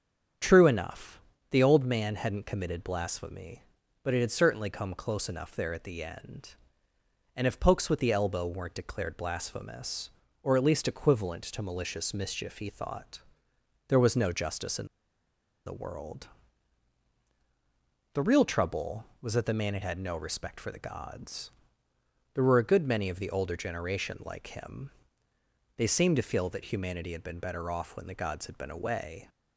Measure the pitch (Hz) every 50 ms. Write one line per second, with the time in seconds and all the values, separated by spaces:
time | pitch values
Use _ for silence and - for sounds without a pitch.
0 | _ _ _ _ _ _ _ _ - - 196 185 175 151 120 98 87 - - -
1 | - - - - - _ _ _ _ _ - 131 127 135 151 151 127 127 123 113
2 | 107 104 107 - - 113 101 101 - - - 101 90 85 85 87 - - 90 87
3 | 85 85 - - 85 82 87 92 92 82 - - _ _ _ _ _ _ _ _
4 | _ 139 123 123 120 113 - - 175 165 107 107 107 101 - - 107 95 87 -
5 | - - 107 101 - - 92 80 80 - - - 92 82 85 82 - 98 87 85
6 | 78 82 82 - - - - 139 - - - _ _ _ _ _ _ _ _ _
7 | _ _ _ _ _ _ _ 123 127 127 - - - 180 185 - - - 160 -
8 | 131 117 107 101 104 98 90 90 87 87 87 92 87 85 _ - - - - -
9 | 92 82 82 - 85 87 87 - - - - - - - - 123 127 - - -
10 | - - _ _ _ _ _ _ - 135 131 131 131 151 156 - - 127 - -
11 | - 151 139 110 101 90 85 101 - - - - 104 95 90 90 87 - - 85
12 | - - - 101 98 - - - - 101 - - 104 101 - - - - - 113
13 | 123 _ - - _ - _ _ _ _ _ _ _ _ _ _ _ _ 139 127
14 | 123 117 - 127 107 90 87 - 87 78 - - - - - - 107 98 _ _
15 | _ _ _ _ _ _ _ _ _ _ _ _ _ - 92 92 95 90 87 76
16 | 73 78 82 135 - - - _ _ _ _ _ _ _ _ _ _ _ _ _
17 | _ _ _ _ _ _ _ _ _ _ _ _ _ _ _ _ _ _ _ _
18 | _ _ _ 143 139 196 262 294 247 - - - 92 82 - 78 76 - - 113
19 | - - - _ - 117 104 120 107 - 107 110 104 104 101 98 101 92 87 90
20 | 95 90 87 80 80 80 - - - 87 - - - - - - - - - -
21 | - - - - 127 - - - - - _ _ _ _ _ _ _ _ _ _
22 | _ _ _ _ _ _ _ 139 131 131 127 123 113 - 190 196 156 131 117 107
23 | 98 92 90 92 98 - - 95 95 90 87 - - 95 85 85 87 90 98 98
24 | - - 95 92 - - - - - - - - - - - 120 135 143 _ _
25 | _ _ _ _ _ _ _ _ _ _ _ _ _ _ _ - 117 107 - -
26 | 175 185 165 127 - - - 101 90 90 - 95 - - - 101 92 92 90 87
27 | 82 87 82 82 - 87 85 87 87 92 87 85 85 85 87 85 80 - - -
28 | - 87 92 - 92 80 78 - - - 78 - 67 69 78 87 90 113 117 -
29 | - 80 80 - - - _ _ _ _ _